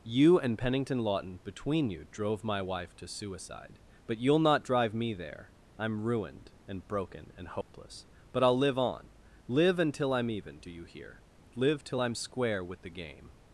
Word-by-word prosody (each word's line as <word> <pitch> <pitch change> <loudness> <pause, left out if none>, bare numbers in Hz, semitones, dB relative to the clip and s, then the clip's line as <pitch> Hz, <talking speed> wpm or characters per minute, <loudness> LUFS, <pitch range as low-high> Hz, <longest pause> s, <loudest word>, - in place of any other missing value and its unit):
You 145 +10 +7
and 120 -7 -1
Pennington 130 +2 -1
Lawton 95 -4 -3
between 140 - -1
you, 80 -4 -11
drove 105 +1 -4
my 105 -3 -1
wife 95 -2 -6
to - - -15
suicide, 95 -4 -11 0.3
but 115 - -3
you'll 140 +6 +5
not 150 -3 +5
drive 120 -4 +2
me 115 0 -2
there! 90 -4 -12 0.3
I'm 110 0 -3
ruined, 110 -5 -4 0.2
and 95 -3 -10
broken, 100 -4 -7
and - - -14
hopeless, - - -12 0.2
but 125 - -1
I'll 125 -1 +7
live 140 -1 +3
on, 125 -3 -1 0.4
live 170 +9 +5
until 150 -5 +1
I'm 120 -2 0
even, 75 -8 -9
do 90 - -15
you 85 0 -15
hear? - - -18 0.3
Live 145 +3 +2
till 130 -2 -3
I'm 120 -2 0
square 110 -4 -2
with 90 0 -12
the 95 - -12
game!" 80 -6 -14
115 Hz, 180 wpm, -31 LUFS, 95-130 Hz, 0.4 s, You